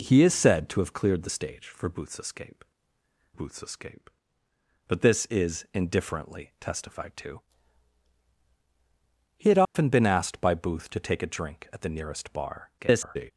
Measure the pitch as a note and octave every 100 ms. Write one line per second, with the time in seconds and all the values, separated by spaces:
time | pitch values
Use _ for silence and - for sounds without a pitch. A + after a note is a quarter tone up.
0 | - C3 F3 - B2+ E2 D2 - F2 -
1 | G2+ F2+ E2+ - C#2+ - - - F2+ E2+
2 | D2 - - - - - _ _ _ _
3 | _ _ _ - D2 - - - - -
4 | - _ _ _ _ _ _ _ _ F#2
5 | B2 G#2+ - G#2+ E2+ E2 - G2+ F2 G2
6 | - D#2+ - E2+ - _ - E2 - -
7 | D#2 - - C#2 _ _ _ _ _ _
8 | _ _ _ _ _ _ _ _ _ _
9 | _ _ _ _ G#3 G3 F#3+ - C#3+ B2+
10 | G#2+ F#2 - - F#2 E2+ F2+ E2 - -
11 | - F2 E2+ - D#2+ - - - F2 D#2
12 | D#2 D2 - - C#2 - - _ - A#2
13 | - - -